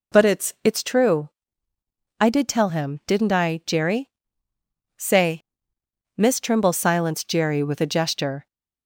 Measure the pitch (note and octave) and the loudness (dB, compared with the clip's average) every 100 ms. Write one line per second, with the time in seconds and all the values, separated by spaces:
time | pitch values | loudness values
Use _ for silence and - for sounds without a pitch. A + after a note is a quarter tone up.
0 | _ G#3 G#3+ F#3+ - - A3 - - B3+ | _ 4 4 0 -6 -2 -2 -2 -2 0
1 | B3 D#3 D3+ _ _ _ _ _ _ _ | 2 0 -4 _ _ _ _ _ _ _
2 | _ _ A3 C#4+ B3 A#3 G3+ E3 C#3+ C#3+ | _ _ 2 2 -2 0 0 -2 -6 -8
3 | - G3 G#3+ F#3 E3+ E3 - D#3+ D#3+ A3+ | -4 -2 0 0 0 -4 -4 -2 0 -4
4 | C4+ _ _ _ _ _ _ _ _ _ | -6 _ _ _ _ _ _ _ _ _
5 | - G3 F3 D#3+ _ _ _ _ _ _ | 0 2 2 -4 _ _ _ _ _ _
6 | _ - A3 C4 - A3+ G3 E3 F3 E3+ | _ 0 0 0 -2 2 2 2 0 0
7 | E3 D#3+ - E3 D#3 D3 D3 C#3+ D#3 E3 | -2 -4 -4 -2 0 0 -2 -2 -2 -2
8 | D#3+ - C#3+ C#3 _ _ _ _ | -2 -4 -6 -8 _ _ _ _